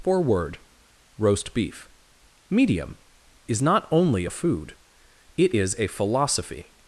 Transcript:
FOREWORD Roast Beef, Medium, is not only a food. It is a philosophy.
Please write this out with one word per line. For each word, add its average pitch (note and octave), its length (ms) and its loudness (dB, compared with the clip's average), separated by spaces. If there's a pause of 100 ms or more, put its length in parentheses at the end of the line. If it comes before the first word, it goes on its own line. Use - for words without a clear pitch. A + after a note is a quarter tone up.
FOREWORD C3+ 540 2 (600)
Roast G#2 340 2
Beef, - 340 -4 (640)
Medium, F3 480 0 (500)
is A2+ 140 -2
not F3 300 2
only D#3 340 2
a E2 60 -4
food. E2+ 480 -4 (640)
It F3 180 2
is F#2+ 260 -2
a G#2+ 80 -2
philosophy. G#2+ 880 -4 (160)